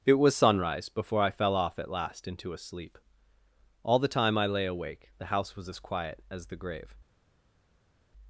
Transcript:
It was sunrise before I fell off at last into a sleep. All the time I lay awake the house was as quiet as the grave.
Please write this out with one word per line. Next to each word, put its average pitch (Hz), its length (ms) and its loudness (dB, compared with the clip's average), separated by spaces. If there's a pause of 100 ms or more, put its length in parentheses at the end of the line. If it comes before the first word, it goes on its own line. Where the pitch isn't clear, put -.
It 135 100 8
was 139 220 6
sunrise 90 560 2
before 107 320 -2
I 98 100 2
fell 101 240 0
off 90 220 0
at 78 140 -8
last 87 380 -6
into 90 240 -10
a 78 40 -8
sleep. - 420 -14 (840)
All 120 160 4
the 135 80 2
time 110 300 2
I 104 100 2
lay 101 180 0
awake 85 440 -6 (100)
the 95 60 -10
house 98 320 -2
was 92 100 -10
as 90 140 -12
quiet 85 500 -8
as 92 160 -10
the - 80 -12
grave. 87 400 -10 (1400)